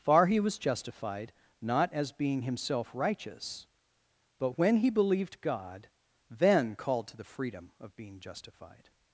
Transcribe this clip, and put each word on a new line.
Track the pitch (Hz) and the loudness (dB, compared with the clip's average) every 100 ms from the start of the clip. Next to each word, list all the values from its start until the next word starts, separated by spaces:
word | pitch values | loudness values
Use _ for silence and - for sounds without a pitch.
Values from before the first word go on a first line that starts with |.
Far | - 156 | 6 6
he | 180 214 | 6 4
was | 208 - | 2 -2
justified | 143 120 - - 110 101 110 _ _ _ | -2 -2 -6 -8 -8 -8 -10 _ _ _
not | 113 123 170 | -2 0 0
as | 151 147 | -2 -6
being | - 143 135 | -2 -2 -2
himself | 127 123 - 131 113 | -2 -6 -2 -4 -4
righteous, | 123 165 214 107 - - - - _ _ _ _ _ _ _ | -4 -4 -4 -10 -14 -14 -14 -18 _ _ _ _ _ _ _
but | 131 127 | -4 2
when | 170 226 | 4 4
he | 131 | 4
believed | 110 101 - 180 - | 2 2 2 -2 -4
God | 156 113 92 95 - _ _ _ _ | -4 -4 -6 -14 -18 _ _ _ _
then | 113 185 185 117 104 | 4 6 6 4 -4
called | - 123 107 | -2 -2 -4
to | 110 | -14
the | |
freedom | 104 - 127 98 87 _ | -14 -6 -6 -6 -16 _
of | 107 - | -18 -14
being | 104 95 | -16 -14
justified. | 95 87 - _ 87 - _ _ _ | -14 -16 -18 _ -20 -20 _ _ _